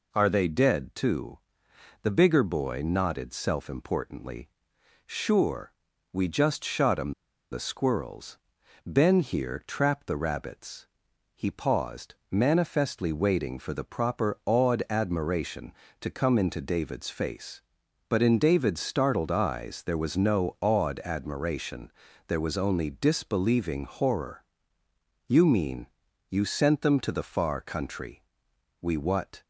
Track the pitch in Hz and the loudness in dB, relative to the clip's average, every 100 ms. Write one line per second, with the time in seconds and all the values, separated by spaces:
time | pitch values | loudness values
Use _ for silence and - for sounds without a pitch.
0 | _ 107 101 101 90 78 135 80 65 - | _ 2 2 4 0 2 2 2 -4 -4
1 | 131 78 - - _ _ _ _ - _ | -2 -2 -4 -14 _ _ _ _ -20 _
2 | 107 101 180 156 98 80 67 64 78 92 | 0 4 6 6 2 0 -2 -2 0 0
3 | 92 76 64 - - 76 - 64 - 85 | 0 -2 -8 -6 -2 -2 -4 -10 -4 -4
4 | - 65 65 58 65 _ _ _ _ _ | -4 -10 -10 -12 -14 _ _ _ _ _
5 | - - - 214 101 62 50 _ _ _ | -14 -6 2 2 2 -2 -12 _ _ _
6 | _ 92 92 80 151 - - - 135 80 | _ -2 0 2 0 0 -8 0 2 2
7 | 71 71 _ _ _ 62 - - 131 104 | -2 -6 _ _ _ -10 -8 -2 0 0
8 | 60 50 - - _ _ _ - - 85 | -4 -12 -18 -20 _ _ _ -16 0 4
9 | 170 185 147 78 64 65 - - 143 143 | 6 4 2 -2 -2 -8 -10 0 0 0
10 | - 76 80 71 65 - - - - _ | -4 -2 -2 -2 -6 -14 -16 -18 -20 _
11 | _ _ _ _ 98 - 139 107 60 60 | _ _ _ _ -6 -4 0 0 -2 -10
12 | - - _ 98 127 165 165 151 139 - | -16 -20 _ 0 2 2 2 0 -2 -2
13 | 87 76 101 90 69 65 - 73 69 - | -4 0 2 2 -2 -8 -6 -6 -6 -4
14 | 120 - 107 - - 117 127 117 - 107 | -4 -2 -4 -2 0 2 2 0 -2 -2
15 | 101 85 78 87 73 65 62 - - _ | 0 0 0 -2 -4 -8 -14 -16 -20 _
16 | - - 131 120 92 90 69 85 73 64 | -10 -2 2 4 2 -2 -2 -2 -2 -8
17 | - - 78 55 - - _ _ _ _ | -12 -6 -6 -6 -16 -18 _ _ _ _
18 | _ 110 117 113 151 175 123 82 - - | _ 2 4 4 4 4 2 -2 -4 0
19 | 135 107 80 87 90 60 57 - - 82 | 0 0 0 0 0 -4 -10 -10 -4 -2
20 | 80 92 104 104 90 - 104 110 78 69 | 0 2 2 2 0 0 0 2 0 -4
21 | - 80 69 69 82 71 - 64 55 _ | -6 -6 -6 -4 -4 -4 -6 -12 -14 _
22 | - - - 82 80 76 101 90 76 69 | -20 -20 -4 -2 0 0 0 0 0 0
23 | 143 165 - 98 98 120 85 69 69 - | 0 0 -2 0 2 2 0 -4 -6 -2
24 | 135 101 64 - _ _ _ _ _ _ | 0 0 -6 -12 _ _ _ _ _ _
25 | _ _ _ 131 175 110 71 64 60 _ | _ _ _ 6 6 4 2 -4 -10 _
26 | _ _ _ 95 104 - 147 151 151 139 | _ _ _ -2 -2 2 2 4 2 2
27 | - 80 - - 82 69 - 82 69 - | 0 -6 -4 -2 -2 -4 -6 -6 -6 -8
28 | 62 - _ _ _ _ _ _ 85 80 | -12 -14 _ _ _ _ _ _ -2 0
29 | 76 95 - - | 0 -2 -4 -16